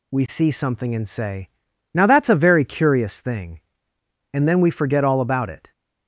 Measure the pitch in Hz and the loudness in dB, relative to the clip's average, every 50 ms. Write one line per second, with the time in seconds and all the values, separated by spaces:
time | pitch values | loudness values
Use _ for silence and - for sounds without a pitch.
0 | _ _ - 135 135 - - - 165 156 135 - 147 131 123 - 131 120 117 113 | _ _ -4 -4 -2 -2 -2 0 0 0 0 -2 -4 -4 -4 -4 -6 -6 -4 -4
1 | 110 101 - - 113 101 98 98 95 _ _ _ _ _ _ _ _ _ - 170 | -6 -6 -6 -6 -6 -6 -8 -10 -12 _ _ _ _ _ _ _ _ _ 0 0
2 | 190 208 269 294 285 - 214 147 156 180 175 160 135 - - - 160 151 139 127 | 4 4 4 4 4 2 2 4 4 4 4 4 2 -2 -2 0 2 2 2 2
3 | 113 98 - - _ 127 120 104 90 85 82 80 _ _ _ _ _ _ _ _ | 0 -4 -6 -8 _ -8 -8 -8 -10 -12 -16 -20 _ _ _ _ _ _ _ _
4 | _ _ _ _ _ _ - 143 143 156 175 185 175 170 - - 151 135 143 143 | _ _ _ _ _ _ -4 -2 0 2 2 4 2 2 0 0 -2 0 0 0
5 | 139 139 135 135 127 117 131 127 120 92 78 - - - _ _ _ _ _ _ | 2 0 0 0 -2 -2 -2 -4 -4 -6 -10 -16 -20 -20 _ _ _ _ _ _
6 | _ | _